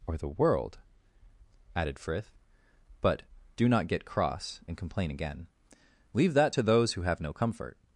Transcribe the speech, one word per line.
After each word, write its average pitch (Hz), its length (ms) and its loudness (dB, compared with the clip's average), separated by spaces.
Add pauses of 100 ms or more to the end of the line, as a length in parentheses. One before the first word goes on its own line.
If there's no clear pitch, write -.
"Or 78 100 -4
the 73 100 -6
world?" 73 520 0 (960)
added 76 240 -2
Frith. 85 320 -6 (680)
"But 92 220 2 (320)
do 117 120 4
not 113 200 4
get 87 180 -2
cross, - 640 -2
and 85 100 -8
complain 87 340 -4
again. 73 360 -6 (680)
Leave 151 200 2
that 143 200 4
to 127 100 0
those 113 300 4
who 92 80 -6
have 85 180 0
no 73 140 -6
comfort." 110 440 -4 (180)